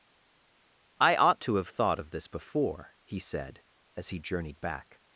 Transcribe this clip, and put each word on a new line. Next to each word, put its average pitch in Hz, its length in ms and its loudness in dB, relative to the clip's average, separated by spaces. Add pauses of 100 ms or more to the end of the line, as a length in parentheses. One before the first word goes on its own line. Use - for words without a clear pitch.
(1000)
"I 156 160 6
ought - 260 4
to 107 160 2
have 92 120 0
thought 92 300 2
of 78 100 -10
this 82 180 -8
before," 85 680 -4 (100)
he 98 140 -8
said, 69 420 -8 (340)
as - 140 -8
he 90 100 -6
journeyed 80 420 -6
back. 76 400 -8 (160)